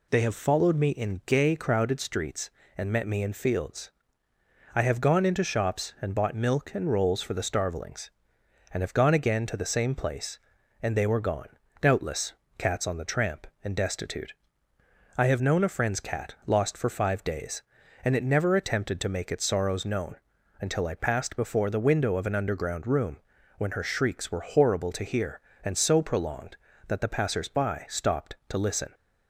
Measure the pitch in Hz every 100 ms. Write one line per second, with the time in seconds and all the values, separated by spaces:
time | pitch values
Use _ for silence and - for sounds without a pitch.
0 | _ 123 117 - - 147 175 156 147 127
1 | 110 92 - 131 147 160 - 113 113 135
2 | - 101 76 - - _ - - 98 113
3 | 107 104 101 104 131 104 76 - - _
4 | _ _ _ _ _ _ - 117 120 120
5 | 139 175 190 180 180 113 95 - - -
6 | 101 101 104 113 120 135 - 202 180 104
7 | 92 95 - 92 - 107 95 85 50 -
8 | - _ _ _ _ _ _ 90 90 -
9 | 135 156 127 110 113 98 110 117 120 135
10 | 80 71 - - _ _ _ _ 113 107
11 | 104 113 101 73 - _ _ _ 143 127
12 | 80 67 - - _ - - 87 - 85
13 | 80 - 104 73 - _ 101 95 92 -
14 | - - - - _ _ _ _ _ _
15 | _ - 123 131 131 165 196 - 117 95
16 | - 78 - - - 107 98 - 120 -
17 | 101 95 - 76 - - _ _ _ -
18 | 127 127 127 143 175 190 - 110 98 92
19 | 101 92 90 - - 101 98 95 104 104
20 | 85 - _ _ _ _ 95 - 85 80
21 | - 120 - - 113 113 104 107 123 156
22 | 127 92 101 101 98 95 87 85 107 143
23 | 95 71 _ _ _ _ 104 - - -
24 | 131 - - 85 - - 139 92 87 -
25 | - 123 92 - _ _ 98 95 - 160
26 | 156 110 80 71 82 - _ _ - 101
27 | - - 101 - 80 139 131 78 - -
28 | - 78 - - _ 98 101 - 64 _
29 | _ _